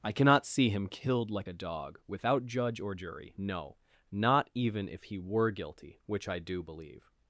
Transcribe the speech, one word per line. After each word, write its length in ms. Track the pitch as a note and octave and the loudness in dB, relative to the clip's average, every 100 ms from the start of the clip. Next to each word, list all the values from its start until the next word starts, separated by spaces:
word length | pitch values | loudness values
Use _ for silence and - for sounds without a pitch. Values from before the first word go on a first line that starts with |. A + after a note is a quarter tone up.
I 80 | A2 | -4
cannot 340 | G#2 C#3 C#3+ | 6 8 8
see 240 | - - B2 | 6 4 4
him 180 | G2+ G2 | 4 -2
killed 420 | - C3 B2+ A2 | -4 0 0 0
like 200 | G2+ F2+ | -4 -6
a 60 | |
dog, 460 | F2 F2+ D#2+ C#2+ - - | -8 -8 -6 -8 -14 -10
without 400 | F#2+ A#2 C3 B2 | -4 2 0 0
judge 320 | B2 A#2+ A2+ | -2 -2 -2
or 140 | G2+ | -6
jury, 400 | F#2 F2+ D#2+ D2+ - | -6 -8 -12 -14 -6
no, 400 | G2 F#2 D2 - _ _ _ | -4 -4 -8 -18 _ _ _
not 380 | G2 A2+ C#3 - | 0 4 4 2
even 340 | B2 A#2+ G#2 G2 | 0 0 0 -6
if 160 | - | -8
he 140 | - G2 | -10 -10
were 320 | F2+ A2 A2+ | -2 2 2
guilty, 500 | G2 D2+ - C#2+ - - | 0 -10 -12 -20 -18 -6
which 220 | G#2 - | -4 -4
I 120 | F2 | -6
do 220 | E2+ F2+ | -4 -6
believe!" 480 | E2 D#2+ D2+ - _ _ | -6 -12 -14 -18 _ _